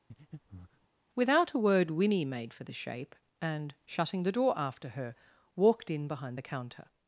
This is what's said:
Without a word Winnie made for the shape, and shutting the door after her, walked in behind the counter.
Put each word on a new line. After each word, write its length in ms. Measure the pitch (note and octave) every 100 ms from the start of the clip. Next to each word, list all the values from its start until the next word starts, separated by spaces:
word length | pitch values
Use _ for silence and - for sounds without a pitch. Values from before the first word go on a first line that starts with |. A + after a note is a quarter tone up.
| _ A2 D3 D3+ _ F#2 F2+ _ _ _ _ -
Without 380 | B3 D4+ E4+
a 40 | C4+
word 340 | G#3+ F#3+ E3+
Winnie 340 | D#3+ G#3 G3 C3+
made 280 | B2+ A#2
for 100 | -
the 80 | -
shape, 440 | B2+ - A#2+ C#3 - _ _
and 320 | E3 D#3 D3 - -
shutting 380 | - D#3+ F#3+
the 80 | F3+
door 220 | G#3+ C4 -
after 340 | C#3 - C3+
her, 260 | C3+ B2 - _ _ _ -
walked 340 | G#3 A3+ -
in 180 | D3+ D3
behind 300 | C#3+ C3+
the 80 | B2
counter. 460 | - C#3 B2 - - _